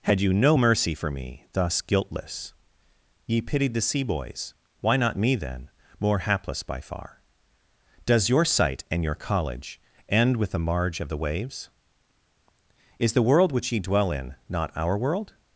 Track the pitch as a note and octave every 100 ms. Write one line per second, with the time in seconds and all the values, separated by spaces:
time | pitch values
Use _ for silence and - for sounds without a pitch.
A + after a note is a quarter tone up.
0 | - G2 G2 F#2+ C3+ D3+ A#2+ A2+ E2+ D2+
1 | D#2+ C#2 B1+ B1 _ F#2+ F2 - - G2
2 | - D#2 - - - _ _ _ _ _
3 | _ _ - A2+ A2+ C#3+ C3+ A2+ - C#3+
4 | B2+ D#2 B1 - - _ _ _ G#2+ C3
5 | A#2+ - A#2 B2 C#2 B1+ C2 _ _ -
6 | G#2 G2+ G#2+ G2 - C#2 - C2 - -
7 | - - _ _ _ _ _ _ _ _
8 | - A#2 G#2 C3 E3 - D2 C2 - F2
9 | D#2+ D2+ - G2 D2 B1 - - _ _
10 | - G#2+ B2 A#2+ G#2 F2+ E2 F2 F2+ E2
11 | D2 D#2 D#2 E2 B2+ - - _ _ _
12 | _ _ _ _ _ _ _ _ _ _
13 | A#2 B2 A#2 D3+ F#3 B2+ - A2+ F#2 G2+
14 | F#2+ C#2+ C2 C#2 - E2+ D#2+ - E2 G#2
15 | B2+ F#3 G#3 _ _